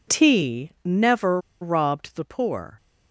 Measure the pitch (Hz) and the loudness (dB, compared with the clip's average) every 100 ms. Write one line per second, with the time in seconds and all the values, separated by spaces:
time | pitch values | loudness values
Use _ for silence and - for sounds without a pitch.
0 | _ - 311 240 135 117 147 _ 175 185 | _ 4 4 4 0 -6 -10 _ -4 2
1 | 226 240 185 180 - _ 170 165 147 147 | 2 2 0 -2 -4 _ -2 0 0 -2
2 | - - 151 - 233 110 85 107 _ _ | -8 -12 -10 -6 -4 -6 -10 -20 _ _
3 | _ | _